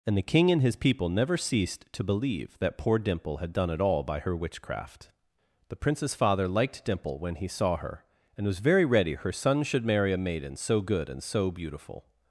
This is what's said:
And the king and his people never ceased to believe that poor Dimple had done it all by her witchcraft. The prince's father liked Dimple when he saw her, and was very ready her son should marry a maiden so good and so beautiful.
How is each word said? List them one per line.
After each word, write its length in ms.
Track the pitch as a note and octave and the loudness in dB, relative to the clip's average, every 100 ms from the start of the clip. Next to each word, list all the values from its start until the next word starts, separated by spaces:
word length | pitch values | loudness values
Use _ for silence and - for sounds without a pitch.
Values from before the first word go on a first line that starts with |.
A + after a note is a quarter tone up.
And 120 | - G2+ | 2 0
the 60 | |
king 280 | - D#3+ F3+ | 4 4 6
and 100 | E3+ | 6
his 140 | B2+ | 2
people 340 | G#2 C3+ B2 F2 | 2 0 2 0
never 280 | F#2 C3+ F3 | 0 0 -2
ceased 480 | - A#2+ F2+ - - | 0 0 0 -4 -14
to 100 | - | -6
believe 540 | F#2+ G2+ C#3 F2 - - | -2 0 -2 -4 -8 -4
that 180 | F#2 - | -4 -2
poor 200 | A#2+ A2+ | 0 2
Dimple 400 | G#2 E2+ D#2+ D2 | 2 -2 -4 -6
had 160 | E2+ | -4
done 160 | F2+ F2+ | -2 0
it 100 | D#2+ | 2
all 240 | G2 D#2 | 2 2
by 160 | C2+ D2 | -2 -4
her 160 | F#2 | -2
witchcraft. 760 | F2 E2 - - A#1 - - - _ _ _ _ _ _ | -2 -4 -8 -8 -8 -8 -18 -20 _ _ _ _ _ _
The 60 | |
prince's 400 | - C#3+ D3 C#3+ | -4 -2 -2 -4
father 320 | - A2 G2 F#2 | 0 2 4 2
liked 360 | G2+ C3 - | 2 0 -2
Dimple 360 | - F#2 D2+ C#2 | -4 -4 -4 -6
when 160 | F2 | -6
he 120 | E2 F#2+ | -6 -8
saw 300 | - F#2+ E2+ | -2 0 0
her, 260 | C#2+ G2 _ _ _ | -4 -10 _ _ _
and 120 | - G2+ | -4 -2
was 120 | F#2+ | 0
very 240 | A#2+ F#3+ | 2 4
ready 300 | D#3+ A#2 E2 | 6 4 2
her 180 | C#2 F#2 | -2 -4
son 320 | - C3+ C#3+ | 0 0 2
should 220 | D3 C3+ | 0 0
marry 260 | A2+ G#2 G2 | 2 2 2
a 60 | F#2 | 2
maiden 380 | F#2 E2 C#2 | 0 -4 -6
so 260 | C2+ - A2 | -8 0 0
good 280 | F#2+ F#2+ C#2 | 2 -2 -2
and 120 | C2 | -8
so 300 | - A2 F#2+ | -4 -2 -2
beautiful. 540 | F2 D#2+ C#2+ - G1+ _ _ _ | -2 -8 -10 -14 -16 _ _ _